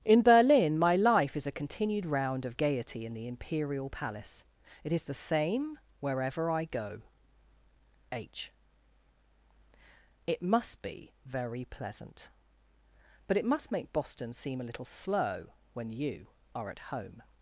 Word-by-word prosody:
In 225 +2 +8
Berlin 230 - +9
my 170 +1 +6
life 200 - +5
is 145 - 0
a 140 - -2
continued 205 +7 -2
round 135 -3 -1
of 125 -1 -7
gaiety 125 -6 -1
in 115 - -8
the 115 +1 -8
imperial 140 +2 -4
palace. - - -6 0.4
It 150 - -3
is 170 - +2
the 140 - -7
same, 195 - +2 0.2
wherever 135 +4 -2
I 160 0 0
go. 110 -8 -6 1.1
H. - - -8 1.8
It - - -1
must 230 +7 +2
be 170 -3 -11
very 125 -1 -5
pleasant. - - -9 1.0
But 195 - +2
it 230 - -1
must 295 +5 +1
make - - -4
Boston 125 -5 -3
seem 130 0 -2
a - - -6
little 120 +1 -10
slow 195 +8 -1 0.3
when 115 -1 -7
you 140 +3 -6 0.3
are - - -6
at - - -12
home. - - -10
145 Hz, 140 wpm, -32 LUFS, 130-190 Hz, 1.8 s, Berlin